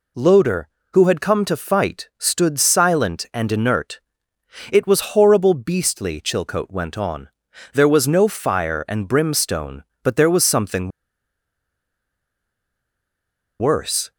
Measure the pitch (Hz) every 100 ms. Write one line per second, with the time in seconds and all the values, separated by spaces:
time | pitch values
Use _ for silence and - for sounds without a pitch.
0 | _ - 143 196 139 90 78 _ _ 185
1 | 180 175 - 208 196 160 - 196 104 -
2 | - _ - - 170 143 - 190 175 165
3 | 104 82 - 120 110 107 117 101 - -
4 | _ _ _ _ _ - - 202 196 196
5 | - 214 208 208 190 156 113 180 - -
6 | 95 76 - 101 85 87 - 95 82 107
7 | 98 76 67 _ _ - - 135 147 151
8 | 131 170 208 - 131 95 82 80 - 107
9 | 95 131 160 143 - 85 71 69 _ _
10 | 131 120 160 180 - 131 101 95 92 -
11 | _ _ _ _ _ _ _ _ _ _
12 | _ _ _ _ _ _ _ _ _ _
13 | _ _ _ _ _ _ 123 117 - -
14 | -